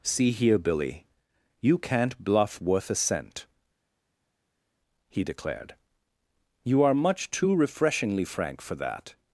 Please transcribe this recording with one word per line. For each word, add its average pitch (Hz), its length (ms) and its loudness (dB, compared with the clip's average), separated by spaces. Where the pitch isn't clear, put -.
"See 123 280 2
here, 110 260 4
Billy, 78 480 -2
you 147 160 4
can't 123 460 -2
bluff 104 360 2
worth 92 300 0
a 107 60 -2
cent," - 500 -4
he 95 160 -4
declared. - 500 -8
"You 135 200 4
are 135 100 4
much 170 360 0
too 190 260 0
refreshingly 139 680 0
frank 76 380 -6
for - 140 -8
that. 64 400 -8